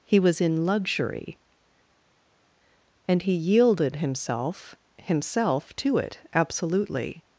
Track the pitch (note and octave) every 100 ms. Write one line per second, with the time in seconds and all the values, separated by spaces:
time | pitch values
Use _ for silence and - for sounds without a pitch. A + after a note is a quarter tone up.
0 | _ G#3 F3+ D#3+ F3 D#3+ E3+ G#3 F#3 -
1 | B2 - - - _ _ _ _ _ _
2 | _ _ _ _ _ _ _ _ _ _
3 | - F3+ F#3+ F3+ E3 G#3+ A#3+ F3 C#3+ C#3+
4 | D3 C3+ - A#2 C3+ F#3+ - - _ -
5 | - D#3 - A#3 G#3+ C3+ - - C#4 A3
6 | - - - E3 D#3+ - E3 F#3+ G#3 C3
7 | A#2 E3 _